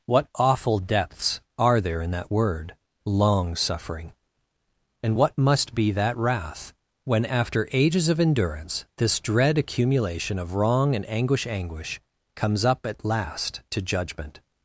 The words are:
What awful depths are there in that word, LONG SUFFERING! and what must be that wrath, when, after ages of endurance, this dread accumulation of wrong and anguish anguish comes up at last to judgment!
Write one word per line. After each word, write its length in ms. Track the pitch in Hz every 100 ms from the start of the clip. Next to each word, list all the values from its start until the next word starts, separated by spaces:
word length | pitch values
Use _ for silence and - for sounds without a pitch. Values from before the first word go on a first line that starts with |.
| -
What 220 | 123 151
awful 460 | - 131 127 123 107
depths 600 | 92 104 90 - - - _ -
are 200 | 120 117
there 220 | 92 82
in 100 | 85
that 200 | 90 -
word, 440 | 104 113 80 82 - _ _
LONG 520 | 104 101 104 101 87 82
SUFFERING! 560 | - 80 - 80 82 - _ _ _ _ _ _ _ _
and 140 | 110 110
what 200 | 147 -
must 380 | 135 143 -
be 160 | - 107
that 260 | 101 107 123
wrath, 580 | 117 123 78 - - _ _ _ -
when, 180 | 110
after 460 | 117 127 117 113 107
ages 380 | 131 151 180 160
of 100 | 160
endurance, 640 | 165 135 87 76 78 - - -
this 220 | 113 -
dread 380 | - 110 139 156
accumulation 800 | - - 123 135 98 87 - 98
of 160 | 87
wrong 400 | 95 107 127 139
and 140 | 117 -
anguish 380 | 110 123 135 120
anguish 560 | 104 87 80 - - _ _ _ -
comes 300 | 107 104 120
up 200 | 131 113
at 200 | 107 107
last 560 | 110 87 - - - _
to 100 | -
judgment! 600 | 92 95 90 - 73 - _ _